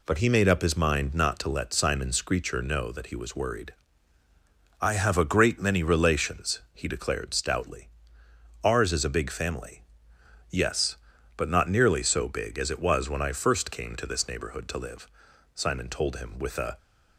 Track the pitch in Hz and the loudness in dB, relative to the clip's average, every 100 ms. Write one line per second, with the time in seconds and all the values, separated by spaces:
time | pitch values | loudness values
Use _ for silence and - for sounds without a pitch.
0 | - 80 120 117 95 87 87 82 78 71 | -2 0 4 6 6 6 2 2 2 2
1 | 69 80 76 - 80 69 57 - 76 71 | 0 2 0 0 -4 -4 -2 0 0 0
2 | 64 - - 92 - 64 64 73 58 58 | -2 -4 0 -2 -2 -4 -2 -4 -4 -8
3 | - 60 60 67 64 57 57 _ _ _ | -10 -10 -8 -6 -6 -6 -12 _ _ _
4 | _ _ _ _ _ _ _ _ 104 107 | _ _ _ _ _ _ _ _ -2 2
5 | 104 87 78 98 117 - 98 95 80 82 | 2 4 4 6 6 4 0 2 4 4
6 | 82 78 - - - - - - - - | 6 4 -2 -4 -6 -6 -8 -10 -8 -6
7 | - 65 - - - 62 - - - - | -4 -4 -2 -4 -2 -4 -4 -16 -18 -20
8 | - - - - - - 101 120 98 80 | -20 -20 -20 -20 -20 0 4 4 4 2
9 | 76 69 67 - 82 78 - - - - | 0 0 -2 -4 -4 -4 -10 -20 -20 -20
10 | - - - - - 92 73 - - - | -20 -20 -20 -20 -6 -2 0 0 -4 -4
11 | - _ - - 78 87 82 104 123 73 | -20 _ -20 -6 0 2 2 4 4 4
12 | 58 - 62 65 55 - 67 - 87 67 | 0 0 -2 -6 -8 -6 -6 -2 2 2
13 | 65 71 71 67 127 120 - - 58 57 | 0 -2 -4 0 0 0 -2 -8 -10 -8
14 | - - - 60 58 - 58 65 62 - | -6 -4 -4 -6 -8 -10 -8 -8 -8 -12
15 | - _ - _ _ - - 65 60 - | -20 _ -20 _ _ -4 -2 -2 -6 -2
16 | 71 64 60 58 65 - 58 - _ _ | -2 -2 -10 -6 -6 -4 -6 -8 _ _
17 | _ | _